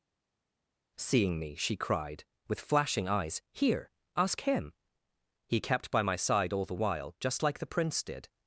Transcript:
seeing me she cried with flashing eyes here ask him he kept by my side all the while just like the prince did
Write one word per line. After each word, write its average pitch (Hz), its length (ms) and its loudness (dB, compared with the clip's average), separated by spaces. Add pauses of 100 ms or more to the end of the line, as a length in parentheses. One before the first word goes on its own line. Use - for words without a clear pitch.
(960)
seeing 92 420 4
me 76 160 -6
she - 220 -2
cried 76 480 -4 (220)
with - 140 -2
flashing 139 480 0
eyes 90 340 -2 (100)
here 208 380 0 (260)
ask 185 260 -2
him 107 320 -2 (720)
he 117 120 0
kept - 320 -2
by 113 120 2
my 95 140 2
side 98 360 2
all 98 120 0
the 95 180 -4
while 82 380 -2
just - 220 -2
like 147 160 2
the - 160 -8
prince 165 300 0
did - 260 -10 (180)